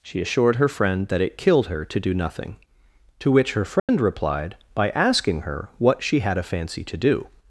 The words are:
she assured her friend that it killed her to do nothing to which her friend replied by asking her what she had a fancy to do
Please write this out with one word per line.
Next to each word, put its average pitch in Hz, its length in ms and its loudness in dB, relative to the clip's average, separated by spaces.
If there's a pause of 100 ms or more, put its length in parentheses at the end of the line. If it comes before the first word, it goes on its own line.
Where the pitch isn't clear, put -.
she - 160 -8
assured 120 360 2
her 139 120 2
friend 95 420 0
that 92 120 0
it - 160 -2
killed 156 300 4
her 78 180 -6
to - 140 -4
do 92 160 0
nothing - 400 -6 (640)
to 143 120 2
which 131 220 4
her 104 120 0
friend 190 360 0
replied 78 540 -2 (180)
by 104 180 0
asking 160 500 0
her - 360 -8
what 120 240 4
she - 200 0
had 95 180 0
a 87 40 -4
fancy 85 400 -6
to - 140 -10
do - 300 0 (240)